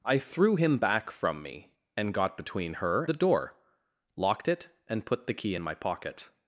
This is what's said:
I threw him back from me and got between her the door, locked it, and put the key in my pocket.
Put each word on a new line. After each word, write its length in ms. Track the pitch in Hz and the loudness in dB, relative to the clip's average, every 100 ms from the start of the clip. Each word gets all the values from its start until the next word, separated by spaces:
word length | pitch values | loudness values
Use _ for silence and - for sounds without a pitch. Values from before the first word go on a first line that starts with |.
I 140 | 120 139 | 4 2
threw 380 | - - 208 | 2 4 4
him 220 | 190 165 135 | 6 4 4
back 340 | 101 110 - | 4 2 -2
from 320 | - 90 78 | -2 -2 -2
me 320 | 73 73 - _ _ | -10 -14 -18 _ _
and 180 | - 104 | -4 -2
got 240 | 98 95 - | 0 0 -2
between 380 | - 101 85 | -8 -4 -4
her 300 | 80 87 98 165 | -4 0 0 0
the 60 | |
door, 420 | 151 185 107 64 _ _ _ _ _ _ - | 0 2 2 -2 _ _ _ _ _ _ -2
locked 320 | 95 107 - | 0 0 -2
it, 220 | 175 - _ _ | -4 -8 _ _
and 200 | 110 - | -6 -2
put 200 | 123 - | -4 -4
the 80 | |
key 220 | 113 107 | -6 -4
in 80 | 87 | -4
my 140 | 82 | -6
pocket. 540 | - 95 85 76 - - _ | -6 -6 -6 -8 -12 -18 _